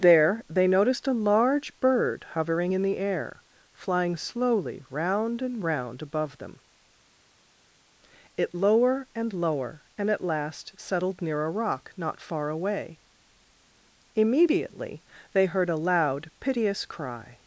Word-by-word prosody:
There 175 +5 +7
they 185 +3 +4
noticed 205 +9 +3
a 265 - +3
large 235 +6 +2
bird 260 -1 +2
hovering 165 +3 0
in 190 +1 +1
the 195 0 +1
air, 195 0 -3 0.3
flying 180 -2 -1
slowly 235 - -1
round 200 - -1
and 250 -3 -4
round 130 -7 -3
above 155 -1 -4
them; - - -14 1.8
it - - -1
lower 235 +8 +4
and 230 -1 -3
lower, 155 -5 -2 0.2
and 210 0 0
at 210 - 0
last 160 +3 -4
settled 185 -1 -2
near 155 -2 -1
a - - -2
rock 210 - -3
not 165 -3 -5
far 150 -2 -4
away. 165 -1 -4 1.2
Immediately 320 - +2 0.3
they 190 -1 +5
heard 180 0 0
a 160 -2 -1
loud, 160 -4 +1
piteous 230 -7 0
cry. 120 -5 -10
185 Hz, 130 wpm, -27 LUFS, 160-220 Hz, 1.8 s, There